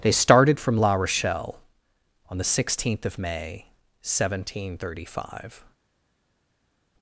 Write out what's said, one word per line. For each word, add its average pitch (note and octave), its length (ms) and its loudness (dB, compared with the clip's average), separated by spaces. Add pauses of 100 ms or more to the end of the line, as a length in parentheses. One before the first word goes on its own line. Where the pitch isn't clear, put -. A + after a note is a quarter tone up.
They A2 100 4
started C3+ 480 6
from A#2+ 180 0
La G#2+ 180 4
Rochelle, F#2 640 -2 (680)
on F#2+ 80 -6
the F2+ 60 -2
sixteenth - 640 -2
of G2+ 140 -4
May, E2 480 -6 (380)
seventeen F#2+ 760 -2
thirty D#2+ 500 -8
five. - 400 -14 (1300)